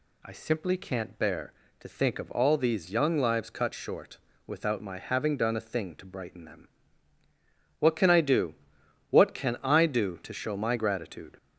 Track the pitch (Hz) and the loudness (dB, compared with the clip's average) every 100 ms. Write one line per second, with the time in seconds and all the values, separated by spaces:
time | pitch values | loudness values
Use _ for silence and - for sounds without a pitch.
0 | _ _ - 98 - 160 180 185 - 123 | _ _ -16 -16 -4 -2 -2 -6 -4 -4
1 | 110 - 107 85 73 _ _ _ - - | -4 -2 -2 0 -8 _ _ _ -18 -2
2 | 135 - 87 - 131 151 127 107 85 107 | 0 0 -6 0 2 2 0 -2 -2 0
3 | 151 160 123 113 113 - 120 - - 87 | 0 2 0 0 -4 -4 -4 -4 -8 -8
4 | 71 - _ _ - 101 107 107 104 92 | -10 -20 _ _ -12 -6 -4 -4 -6 -10
5 | - 127 151 135 113 113 - 123 95 78 | -2 0 0 2 0 0 -4 -4 -4 -10
6 | 95 92 90 87 78 78 - _ _ _ | -12 -10 -10 -12 -16 -18 -20 _ _ _
7 | _ _ _ _ _ _ _ _ 160 160 | _ _ _ _ _ _ _ _ 2 4
8 | 185 175 143 120 87 - _ _ _ _ | 6 6 6 2 2 -6 _ _ _ _
9 | _ 143 196 - 131 120 127 156 165 123 | _ 6 6 2 -4 -4 2 4 4 2
10 | 98 87 - 104 113 101 110 120 107 95 | 0 -4 -12 -8 -4 -2 -2 0 0 0
11 | 82 - 78 - _ | -6 -12 -14 -18 _